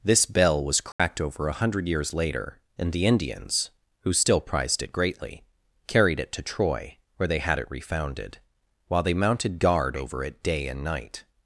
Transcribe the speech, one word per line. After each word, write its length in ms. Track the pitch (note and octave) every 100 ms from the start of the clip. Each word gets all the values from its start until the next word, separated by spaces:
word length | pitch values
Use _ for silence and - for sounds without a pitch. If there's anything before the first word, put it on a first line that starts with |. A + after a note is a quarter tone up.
This 220 | G2 A2
bell 380 | - F#2 F2+ D2
was 180 | C#2 -
cracked 400 | - - F2 -
over 260 | D2+ - D2+
a 120 | -
hundred 280 | A2+ G2+ E2+
years 240 | D#2 D2
later, 480 | D#2+ E2 C2 G1+ - _
and 160 | - E2+
the 140 | F2
Indians, 640 | G2 A#2 C#2 G1+ - - - _ _ _
who 140 | F#2+
still 280 | F2 - F2+
prized 400 | - D2 B1+ -
it 100 | -
greatly, 520 | - F2+ - - - _ _ _ _
carried 340 | - A#2 G2 D2
it 120 | C2
to 100 | -
Troy, 560 | - - F#2 B1+ - - _ _
where 100 | F2
they 100 | D#2
had 220 | E2+ C#2
it 100 | -
refounded, 720 | C2 - D#2+ D2 B1+ G1+ - _ _ _ _ _
while 160 | F2
they 100 | F2
mounted 460 | F2 G2+ A#2+ G#2+ E2+
guard 360 | F2+ F2 C2+
over 280 | C2+ C2 C2
it 180 | C#2 -
day 260 | - D#2 C2+
and 160 | C2+
night. 400 | D2+ D2+ A1+ - _ _